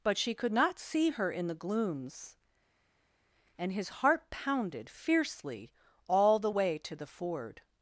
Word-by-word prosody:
But 205 -2 +2
she 230 +3 +1
could 235 0 -2
not 315 +10 +4
see 320 0 +1
her 195 - -1
in 175 0 -4
the 170 - -4
glooms, 170 - -4 1.2
and 180 +2 -3
his 195 -1 -4
heart 310 +8 +3
pounded 260 -10 -3
fiercely 145 - -1 0.4
all 205 +4 +6
the 215 0 0
way 195 -6 +1
to 160 - -9
the 150 0 -10
ford. 145 - -8
200 Hz, 155 wpm, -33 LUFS, 170-245 Hz, 1.2 s, all